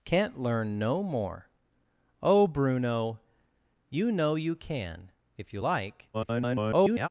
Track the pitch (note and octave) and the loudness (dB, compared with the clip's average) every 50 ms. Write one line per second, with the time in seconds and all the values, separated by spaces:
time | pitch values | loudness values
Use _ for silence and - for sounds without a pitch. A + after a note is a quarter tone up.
0 | _ - E3+ F3+ G#3+ - - C3 C3 A#2+ A#2 A2+ A2 G#2+ G#2 G#2 G#2+ A2+ C#3 F3+ | _ 0 0 2 2 0 -4 -4 -2 0 0 0 0 -2 -2 0 0 0 0 0
1 | G#3 F#3+ D3+ A#2+ G2+ F#2 E2+ F2+ - _ _ _ _ _ _ _ _ _ _ _ | -2 -2 -2 -2 -4 -4 -6 -10 -14 _ _ _ _ _ _ _ _ _ _ _
2 | _ _ _ _ - D#3+ G3 G3+ G#3 F3 D3 C#3+ C#3 C3+ C3 B2+ B2 A#2+ A#2 A#2 | _ _ _ _ 2 4 6 6 6 4 4 2 2 2 2 2 0 0 0 0
3 | A2+ A2+ A2+ A2 _ _ _ _ _ _ _ _ _ _ _ _ _ _ B2+ D3+ | -2 -2 -6 -8 _ _ _ _ _ _ _ _ _ _ _ _ _ _ -4 -2
4 | G#3+ A#3+ A3 F3+ D#3 D3+ D#3 D#3+ D#3 E3 E3 E3 - - D#3+ B2+ G2 E2+ E2 F2 | 0 0 2 2 2 2 2 0 -2 -2 -4 -4 -6 -6 -6 -4 -4 -6 -8 -12
5 | F2+ F#2 _ _ _ _ _ - G2+ - - - A#2 D3+ F3+ C#3 G2 G#2 - _ | -14 -20 _ _ _ _ _ -16 -14 -10 -8 -4 -2 -2 0 -2 -4 -6 -10 _
6 | - _ - A2 A2 - A#2 A#2+ B2 B2 B2+ A2+ G#2+ A2 A#2 E3 G3 G3 A3+ A#3+ | -20 _ -6 -6 -4 -2 -2 -2 0 0 0 0 0 2 4 4 4 4 2 0
7 | A3+ A#3 | -2 -4